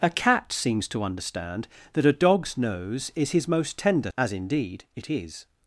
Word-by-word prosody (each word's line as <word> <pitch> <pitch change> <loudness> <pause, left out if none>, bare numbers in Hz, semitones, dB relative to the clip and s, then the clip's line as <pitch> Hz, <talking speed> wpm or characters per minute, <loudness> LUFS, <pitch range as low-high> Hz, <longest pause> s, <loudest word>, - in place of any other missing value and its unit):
A 175 - +6
cat 245 +8 +3
seems 110 -6 0
to 110 -3 -4
understand 90 +1 -6 0.3
that 155 -2 +4
a 145 - +8
dog's 180 -3 +4
nose 115 +2 -3
is 145 -3 0
his 170 -2 +2
most 165 -3 0
tender 165 - +2
as 130 -5 +1
indeed 95 +1 -3
it - - -11
is. 80 -2 -6
130 Hz, 180 wpm, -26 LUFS, 95-165 Hz, 0.3 s, a